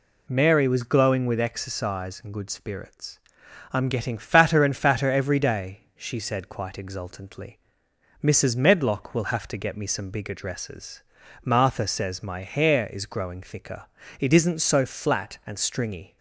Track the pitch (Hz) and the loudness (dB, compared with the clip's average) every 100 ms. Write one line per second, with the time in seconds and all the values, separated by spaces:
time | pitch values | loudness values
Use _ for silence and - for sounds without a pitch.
0 | _ _ - 127 156 156 135 127 120 143 | _ _ -4 2 4 6 4 2 4 4
1 | 131 131 123 117 117 - - - 107 95 | 6 4 2 2 0 -2 -8 -4 -2 -2
2 | 92 - 107 104 98 - - 98 - _ | -6 -8 -10 -8 -8 -8 -8 -8 -10 _
3 | - - _ _ - - - 131 131 123 | -16 -18 _ _ -20 -20 -6 -2 0 0
4 | 123 113 - 170 165 160 143 131 147 127 | -2 -8 4 6 6 6 4 4 2 2
5 | 135 135 135 143 131 107 95 98 _ _ | 2 0 2 2 2 0 -4 -12 _ _
6 | - 113 - 101 92 - 92 98 95 95 | -10 -8 -6 -6 -6 -10 -8 -8 -10 -10
7 | 90 - 98 - 95 - _ _ _ _ | -10 -12 -16 -14 -14 -16 _ _ _ _
8 | _ _ 147 147 135 120 143 190 127 101 | _ _ 2 4 2 4 4 4 2 -2
9 | - 120 104 120 - 104 104 101 101 - | -4 -4 -2 -4 -6 -6 -6 -6 -6 -6
10 | 95 107 104 95 95 87 - 85 - - | -6 -6 -8 -8 -8 -8 -12 -14 -16 -20
11 | _ _ - - - 120 131 - 104 - | _ _ -20 -10 2 4 4 2 -4 -2
12 | 98 92 101 90 95 143 156 139 104 98 | -4 -6 -8 -10 -6 0 2 2 0 -8
13 | 101 110 90 90 - - - - - _ | -8 -6 -6 -8 -12 -14 -12 -14 -14 _
14 | - - 135 165 165 160 - 143 131 - | -20 -4 4 6 6 -2 2 2 0 -2
15 | 151 113 101 - - 104 - - 117 90 | 0 0 -4 -14 -12 -6 -4 -2 -4 -6
16 | - _ | -12 _